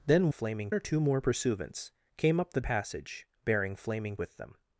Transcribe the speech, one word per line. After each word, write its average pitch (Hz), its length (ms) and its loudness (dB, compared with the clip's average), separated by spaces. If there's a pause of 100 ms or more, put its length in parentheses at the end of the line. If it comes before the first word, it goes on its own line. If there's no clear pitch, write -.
Then 160 260 6
flaming 107 420 -4
or 208 60 0
two - 220 0
more 139 200 2
pursuivants 120 720 -2 (240)
came 160 240 2
up 180 140 -6
the 139 80 0
passage - 640 -6 (180)
bearing 101 320 0
flaming 107 400 -6
with - 200 -6
them. - 180 -12 (240)